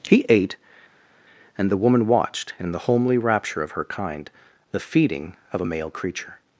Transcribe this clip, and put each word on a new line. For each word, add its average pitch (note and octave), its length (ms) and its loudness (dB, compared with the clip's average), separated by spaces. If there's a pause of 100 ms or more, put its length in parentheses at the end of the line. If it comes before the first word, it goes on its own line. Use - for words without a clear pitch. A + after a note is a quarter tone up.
He A#3 200 6
ate, G2 260 4 (1040)
and G2 120 0
the G2+ 60 2
woman A#2 300 4
watched, - 520 0
in F2 120 -6
the F2 180 -4
homely B2 300 2
rapture A2 420 0
of D2+ 120 -6
her D#2 120 -6
kind, D2+ 420 -8 (440)
the G2 80 -4
feeding F2+ 560 0 (180)
of F#2 80 -4
a F2+ 60 -2
male D#2+ 280 -4
creature. - 500 -8 (200)